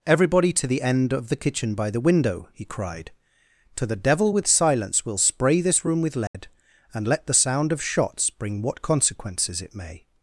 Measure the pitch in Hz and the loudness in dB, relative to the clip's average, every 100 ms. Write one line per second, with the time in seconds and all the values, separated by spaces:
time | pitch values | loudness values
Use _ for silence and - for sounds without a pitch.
0 | - 160 175 180 180 170 131 127 127 131 | 2 4 4 4 4 0 0 0 2 2
1 | 127 135 117 143 147 - 113 104 107 110 | 2 0 -2 -2 -2 -2 -4 -2 -2 0
2 | 143 175 120 85 - - 104 - 95 82 | 4 4 2 -2 -10 -16 -12 -8 -6 -8
3 | 82 - _ _ _ _ _ - 113 107 | -14 -20 _ _ _ _ _ -6 -4 0
4 | 135 156 214 202 - - 165 131 98 - | 2 4 2 2 2 4 4 2 0 -4
5 | 113 98 - _ 127 170 180 - 165 165 | -4 -2 -2 _ 2 4 2 0 0 0
6 | 165 127 107 98 - _ _ _ _ 110 | -2 -2 -6 -8 -18 _ _ _ _ -4
7 | 107 147 - 131 131 135 156 156 - - | -2 -2 0 0 0 0 -2 -2 -2 -2
8 | 123 - - _ 104 101 113 - - 151 | -2 -2 -8 _ -6 -4 -6 -6 0 2
9 | - - 101 90 - 87 85 101 82 82 | 0 -2 -10 -6 -6 -6 -10 -12 -14 -16
10 | _ _ | _ _